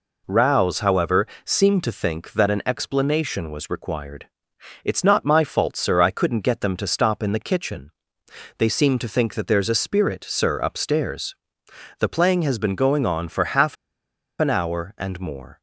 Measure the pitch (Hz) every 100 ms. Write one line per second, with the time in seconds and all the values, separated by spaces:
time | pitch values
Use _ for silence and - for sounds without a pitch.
0 | _ _ - 101 131 131 90 - 101 95
1 | 82 92 107 - - - 196 202 127 -
2 | 90 80 - - 101 101 - 123 - 135
3 | 139 156 156 - 80 76 - 87 - 78
4 | 71 71 - _ _ _ - - - -
5 | 190 208 147 156 156 - 80 - - 87
6 | 90 - 175 117 123 117 98 90 98 -
7 | 117 107 104 110 - 180 - 69 71 _
8 | _ _ _ - - _ 113 - 143 131
9 | 117 - 113 - 90 104 98 113 - 202
10 | 175 90 - - 90 73 71 - - 156
11 | 101 71 - - _ _ _ - - -
12 | 104 - 180 185 151 113 101 95 135 147
13 | 107 82 85 - 90 135 151 - _ _
14 | _ _ _ - 151 107 85 85 90 -
15 | 95 87 90 69 64 -